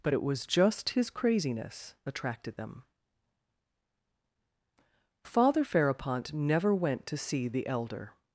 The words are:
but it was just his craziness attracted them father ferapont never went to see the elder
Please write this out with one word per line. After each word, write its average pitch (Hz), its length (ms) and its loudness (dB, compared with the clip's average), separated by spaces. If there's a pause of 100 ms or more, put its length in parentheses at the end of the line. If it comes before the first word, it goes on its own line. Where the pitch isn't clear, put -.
but 143 120 2
it 123 80 2
was 139 240 -2
just - 440 2
his 247 200 0
craziness 143 960 -2
attracted 120 520 -6
them 120 280 -12 (2500)
father 277 400 4
ferapont 143 720 0
never 156 400 2
went 170 320 0
to 151 120 -4
see 127 300 -2
the 120 180 -2
elder 117 500 -6 (180)